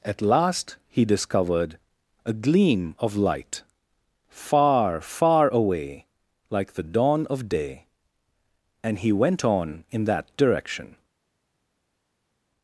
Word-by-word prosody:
At 105 -1 -6
last 165 - +1
he 120 - +2
discovered 90 -5 0 0.5
a 115 - -2
gleam 110 - +2
of 115 -3 -3
light 100 -1 -2 0.7
far, 135 - +2
far 160 - +3
away 90 - -1 0.4
like 100 0 -4
the 95 - -6
dawn 140 - +1
of 130 -5 -6
day, 70 -6 -5 0.9
and 110 -2 -4
he 115 - 0
went 175 - +1
on 85 -9 -1
in 110 -2 -3
that 105 -1 -1
direction. - - -1
105 Hz, 110 wpm, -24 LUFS, 90-140 Hz, 0.9 s, far